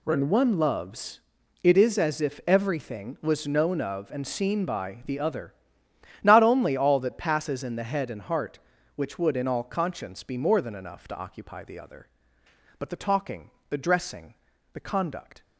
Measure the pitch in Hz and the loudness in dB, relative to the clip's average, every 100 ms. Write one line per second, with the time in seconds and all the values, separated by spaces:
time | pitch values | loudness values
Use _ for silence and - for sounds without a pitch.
0 | - 139 139 214 269 185 156 98 90 107 | 0 0 2 2 2 2 2 0 -6 -12
1 | - - _ _ _ _ 180 180 233 202 | -14 -16 _ _ _ _ 4 8 6 4
2 | 156 - 147 - - 190 196 160 - 113 | 0 0 -4 -2 4 4 4 -4 -6 -10
3 | 104 - 156 151 143 147 165 180 104 98 | -8 -4 0 0 2 2 2 0 -2 -4
4 | 101 143 135 - 196 208 175 107 95 117 | -6 -10 -8 -2 -2 0 -2 -2 -4 -8
5 | 120 139 156 131 85 _ _ _ _ _ | -6 -2 -2 -4 -10 _ _ _ _ _
6 | - - 196 220 220 262 190 135 139 139 | -20 0 8 8 8 4 2 2 4 2
7 | 127 - 165 156 151 131 127 117 113 143 | 0 -4 -2 -2 -2 -6 -4 -6 -4 -4
8 | 123 104 117 165 107 - _ _ _ - | -4 -8 -4 -4 -4 -10 _ _ _ -6
9 | 139 - 170 127 131 123 120 - 175 - | -6 0 0 2 0 -2 -2 -2 -4 -4
10 | 98 95 - 123 156 214 120 101 92 90 | -12 -12 -8 -2 2 2 0 -10 -12 -14
11 | - - 95 - - 92 92 87 78 71 | -12 -10 -10 -12 -14 -14 -12 -14 -14 -18
12 | - _ _ _ _ _ _ _ - 175 | -20 _ _ _ _ _ _ _ -10 -6
13 | - 196 - 90 76 _ _ 143 160 180 | -2 -2 -2 -12 -12 _ _ -4 0 0
14 | - 87 80 _ _ _ _ - - 196 | 0 -14 -18 _ _ _ _ -16 -4 -2
15 | 175 - - - _ | -2 -6 -14 -20 _